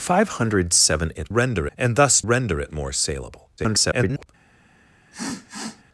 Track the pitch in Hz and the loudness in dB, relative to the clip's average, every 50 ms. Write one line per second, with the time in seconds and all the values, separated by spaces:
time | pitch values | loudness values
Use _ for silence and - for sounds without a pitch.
0 | - - 180 190 220 185 - - 120 113 107 95 87 87 - - - - 78 78 | 0 2 2 2 2 2 0 -2 -2 2 2 2 2 2 2 4 4 4 2 0
1 | 82 78 - - 78 - 98 117 120 131 117 87 71 71 - - 131 120 113 139 | -2 -4 -6 -8 -10 -2 0 0 0 2 0 -2 -4 -4 -4 -2 -2 0 4 4
2 | 143 135 - - - 104 120 127 131 107 82 73 71 - 78 76 69 67 - - | 4 6 4 0 2 2 0 0 2 0 -2 -2 -4 -6 -6 -6 -6 -6 -4 -4
3 | - - 73 67 62 64 65 - - _ _ - - 113 107 - - 87 - 123 | -4 -4 -4 -6 -8 -12 -16 -20 -20 _ _ -4 -2 0 0 2 0 0 2 0
4 | 117 95 135 - - _ _ _ _ _ _ _ _ _ _ _ _ _ _ _ | 0 0 -2 -4 -8 _ _ _ _ _ _ _ _ _ _ _ _ _ _ _
5 | _ _ - - - 269 254 - - _ - - - 226 - _ _ _ | _ _ -12 -10 -8 -8 -8 -10 -12 _ -14 -12 -12 -12 -14 _ _ _